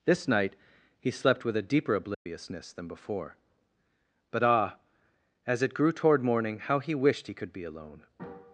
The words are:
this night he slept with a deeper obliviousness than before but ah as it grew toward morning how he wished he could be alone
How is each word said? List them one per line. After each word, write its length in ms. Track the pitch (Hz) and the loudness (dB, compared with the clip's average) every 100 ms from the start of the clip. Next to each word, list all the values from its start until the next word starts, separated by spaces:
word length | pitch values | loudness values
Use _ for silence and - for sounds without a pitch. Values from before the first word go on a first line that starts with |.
this 220 | - 175 - | 2 0 2
night 280 | 110 98 - _ _ _ _ | 2 0 -6 _ _ _ _
he 120 | 131 | -6
slept 340 | - 139 123 | 0 2 2
with 120 | 120 110 | 0 -2
a 40 | |
deeper 340 | 98 147 147 | 0 0 2
obliviousness 760 | 101 101 101 87 82 - 87 - | -2 -2 -10 -10 -12 -10 -12 -12
than 140 | - 85 | -14 -12
before 480 | 82 - 101 76 - _ _ _ _ _ _ _ _ _ | -12 -6 -6 -8 -14 _ _ _ _ _ _ _ _ _
but 140 | 117 | 2
ah 320 | 120 117 95 - _ _ _ _ _ _ | 4 4 2 -6 _ _ _ _ _ _
as 160 | - 123 | -4 0
it 120 | 131 | 0
grew 180 | 127 156 | 2 0
toward 320 | 160 160 143 | 4 4 4
morning 360 | 123 117 110 107 | 4 2 0 -6
how 200 | - 143 | -2 -2
he 160 | 151 | 0
wished 320 | 147 135 - - | 2 2 2 -8
he 80 | |
could 200 | 101 98 | -10 -10
be 100 | 95 | -10
alone 400 | 85 78 76 78 _ _ - - - | -12 -12 -14 -18 _ _ -16 -16 -20